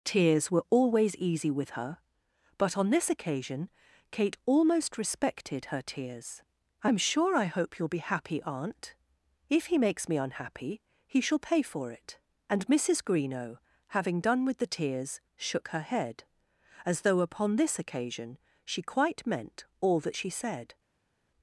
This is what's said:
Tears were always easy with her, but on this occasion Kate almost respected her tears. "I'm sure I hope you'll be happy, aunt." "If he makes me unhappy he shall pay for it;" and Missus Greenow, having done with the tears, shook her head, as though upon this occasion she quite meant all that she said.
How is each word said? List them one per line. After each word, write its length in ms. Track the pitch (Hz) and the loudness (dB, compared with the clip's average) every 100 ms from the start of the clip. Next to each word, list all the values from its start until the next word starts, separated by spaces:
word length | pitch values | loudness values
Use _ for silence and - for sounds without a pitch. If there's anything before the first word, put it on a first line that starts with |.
Tears 480 | - 202 165 156 - | 0 4 6 4 4
were 140 | 170 - | 0 4
always 460 | 240 254 226 214 | 4 6 4 2
easy 360 | - 180 160 156 | 2 0 0 0
with 200 | 139 139 | -2 -4
her, 280 | - 123 165 _ _ _ _ _ - | -6 -6 -8 _ _ _ _ _ 0
but 200 | 196 196 | 0 2
on 120 | 196 | 2
this 200 | 311 - | 2 2
occasion 600 | 330 175 139 - 135 180 _ _ - _ | -2 -2 -4 -4 -6 -8 _ _ -20 _
Kate 260 | - 202 - - | -2 -2 -2 2
almost 500 | 285 320 330 - - | 4 6 2 0 -4
respected 680 | 208 - 277 - - 135 | -6 -2 -2 -4 -8 -8
her 180 | - 139 | -4 -6
tears. 580 | - - 127 120 - - _ _ _ _ | -6 -8 -8 -10 -14 -16 _ _ _ _
"I'm 140 | - 208 | 2 2
sure 380 | - 302 359 | 2 2 4
I 100 | 339 | 2
hope 320 | 185 180 165 - | 2 -2 -4 -2
you'll 220 | 160 175 | -4 -4
be 120 | - | -2
happy, 300 | 175 - 151 | -4 -2 -6
aunt." 540 | - 131 170 - - _ _ _ _ _ _ | -4 -6 -8 -8 -18 _ _ _ _ _ _
"If 200 | 311 - | 0 2
he 100 | 339 | 2
makes 320 | 214 - - | 2 0 -2
me 80 | 156 | 0
unhappy 640 | 131 - 123 - 135 214 _ _ _ | 0 -6 -12 -8 -8 -8 _ _ _
he 140 | 269 | 0
shall 260 | - 311 - | 2 0 2
pay 140 | 330 | 0
for 300 | - 156 123 | 0 -6 -8
it;" 260 | 117 - - _ _ - | -10 -18 -20 _ _ -2
and 180 | 202 185 | -2 4
Missus 360 | 294 - 339 | 2 4 0
Greenow, 560 | - 175 135 127 120 120 _ _ _ | 2 0 0 -6 -8 -12 _ _ _
having 320 | 202 180 175 | -2 0 0
done 220 | 214 254 | 2 2
with 140 | 262 262 | 0 -2
the 160 | - | -4
tears, 480 | - 147 131 135 - _ | -2 -2 -2 -6 -10 _
shook 320 | _ - 170 - | _ -4 -4 -4
her 180 | 160 | -8
head, 380 | 151 240 127 113 _ _ _ _ _ - | -2 -4 -4 -8 _ _ _ _ _ -8
as 180 | - 175 | -2 2
though 200 | 208 180 | 4 4
upon 360 | 175 - 208 220 | 0 0 0 2
this 200 | 320 - | 0 0
occasion 640 | 151 135 123 - 117 123 _ _ | -6 -6 -6 -8 -10 -14 _ _
she 160 | - - | -8 -8
quite 460 | - 254 311 - 240 | -4 0 0 -2 -4
meant 380 | 151 110 - - _ | -4 -6 -16 -20 _
all 180 | 190 170 | 2 2
that 180 | 156 | 0
she 140 | - 185 | -6 -8
said. 460 | - 240 147 117 - _ _ _ _ _ _ | -6 -6 -6 -10 -20 _ _ _ _ _ _